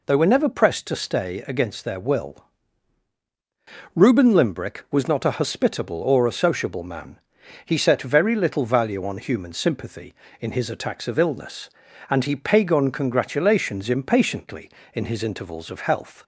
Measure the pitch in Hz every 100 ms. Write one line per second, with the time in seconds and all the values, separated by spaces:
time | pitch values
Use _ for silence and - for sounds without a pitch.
0 | - 143 165 269 294 - 202 - - -
1 | - 135 92 95 - 127 113 - 117 95
2 | 110 135 73 - _ _ _ _ _ _
3 | _ _ _ _ _ _ - - - -
4 | 214 240 247 196 113 87 92 - - 143
5 | 135 143 151 - 147 - 233 - 101 85
6 | 107 135 120 - 175 - 101 90 87 82
7 | 69 73 _ _ - - - 160 - 139
8 | 131 147 208 226 175 156 113 123 110 98
9 | 95 95 - 113 90 - 170 135 107 -
10 | 107 _ - - 113 123 117 107 - -
11 | - 117 170 117 69 - - _ _ -
12 | - 135 139 139 - 214 185 156 135 -
13 | 135 120 113 143 185 220 - 98 101 127
14 | 135 254 233 - - 80 - - - 120
15 | 104 113 110 95 90 82 82 92 - 147
16 | - -